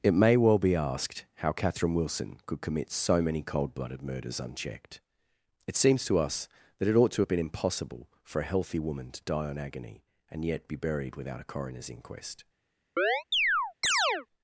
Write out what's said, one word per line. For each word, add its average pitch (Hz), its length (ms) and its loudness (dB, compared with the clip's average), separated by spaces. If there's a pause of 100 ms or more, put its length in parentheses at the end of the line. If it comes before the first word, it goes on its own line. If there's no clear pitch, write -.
It 95 120 6
may 110 200 8
well 113 220 6
be 92 180 4
asked 69 500 -2 (100)
how 80 160 -2
Catherine 85 420 0
Wilson 78 540 -2
could - 120 -4
commit 78 300 -4
so - 320 2
many 80 220 0
cold 71 320 -2
blooded 65 260 -8
murders 65 380 -6
unchecked. 62 600 -10 (680)
It - 100 -6
seems 135 280 6
to 98 120 4
us 76 320 0 (300)
that 98 80 0
it 107 80 2
ought 117 160 8
to - 100 0
have 98 80 4
been 87 140 0
impossible 78 680 -4 (140)
for - 180 -4
a 73 100 -6
healthy 90 280 -2
woman 71 320 -4
to - 120 -16
die 76 260 -2
on 71 100 -6
agony 64 460 -12 (260)
and 80 140 -6
yet 80 240 -4
be 76 80 -6
buried 71 400 -4
without 65 260 -10
a - 40 -16
coroner's 64 440 -10
inquest. - 540 -16 (2000)